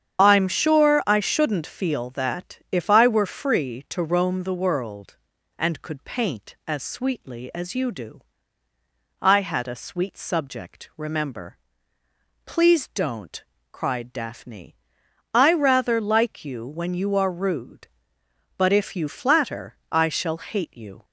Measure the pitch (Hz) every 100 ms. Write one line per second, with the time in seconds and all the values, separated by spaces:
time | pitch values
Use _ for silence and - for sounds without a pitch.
0 | _ - 202 202 190 - 311 311 294 294
1 | - 208 - - 294 196 151 - 175 139
2 | 123 127 131 139 - - _ 180 - 208
3 | 247 214 202 - 277 214 135 120 - -
4 | 160 175 185 185 180 180 185 147 117 104
5 | 98 _ _ _ _ - 170 156 - 143
6 | - - 220 110 - - - 151 - -
7 | 262 254 - 120 123 170 175 254 254 170
8 | 113 - _ _ _ _ _ _ _ _
9 | _ _ - 202 185 147 123 123 - 175
10 | 190 - - 170 139 117 92 _ - -
11 | 156 156 147 117 87 _ _ _ _ _
12 | _ _ _ _ - - 339 339 - -
13 | 151 113 90 - _ _ _ - 147 123
14 | 123 123 113 117 - 107 80 _ _ _
15 | _ _ _ 233 285 339 277 262 247 226
16 | 208 214 233 - 147 123 120 151 175 180
17 | 202 196 190 175 190 156 127 - - _
18 | _ _ _ _ _ - 185 202 - 185
19 | 151 - 247 302 180 104 101 _ _ 160
20 | 160 - 165 160 - 202 - - 107 95
21 | _